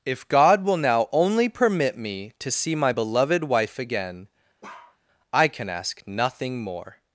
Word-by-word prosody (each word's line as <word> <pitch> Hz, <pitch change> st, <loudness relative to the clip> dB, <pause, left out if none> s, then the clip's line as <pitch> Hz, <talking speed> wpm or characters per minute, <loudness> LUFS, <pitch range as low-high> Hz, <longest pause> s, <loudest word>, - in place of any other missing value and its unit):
If 130 Hz, -, -6 dB
God 165 Hz, +8 st, +6 dB
will 195 Hz, -1 st, +1 dB
now 120 Hz, -7 st, +2 dB
only 200 Hz, +10 st, +3 dB
permit 200 Hz, -, 0 dB
me 105 Hz, -2 st, -9 dB
to 135 Hz, -, -7 dB
see 160 Hz, +5 st, -1 dB
my 140 Hz, -4 st, +1 dB
beloved 125 Hz, +9 st, 0 dB
wife 120 Hz, -5 st, -1 dB
again, 95 Hz, -6 st, -6 dB, 1.0 s
I -, -, +5 dB
can 100 Hz, -, -10 dB
ask 85 Hz, +1 st, -6 dB
nothing 125 Hz, +4 st, -4 dB
more!" 90 Hz, -4 st, -11 dB
125 Hz, 150 wpm, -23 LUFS, 105-155 Hz, 1.0 s, God